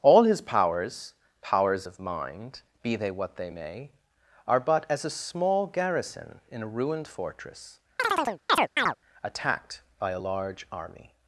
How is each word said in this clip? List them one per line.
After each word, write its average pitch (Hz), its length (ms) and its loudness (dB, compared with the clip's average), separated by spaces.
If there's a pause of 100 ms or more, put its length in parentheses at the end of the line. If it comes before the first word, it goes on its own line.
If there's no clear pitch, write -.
All 185 200 10
his 214 180 2
powers 90 720 -2 (300)
powers 98 440 0
of 90 160 -16
mind, 90 600 -10 (220)
be 117 140 -2
they 101 140 -4
what 92 260 -8
they 90 120 -8
may, 85 440 -14 (560)
are 123 120 2
but 151 300 0
as 147 160 -2
a 156 40 -4
small 190 580 -2
garrison 160 840 -6
in 117 140 -12
a 110 40 -8
ruined 143 400 -4
fortress, - 720 -12 (1400)
attacked - 600 -4 (180)
by 98 100 0
a 92 100 -2
large 95 540 -4
army. 85 420 -12 (140)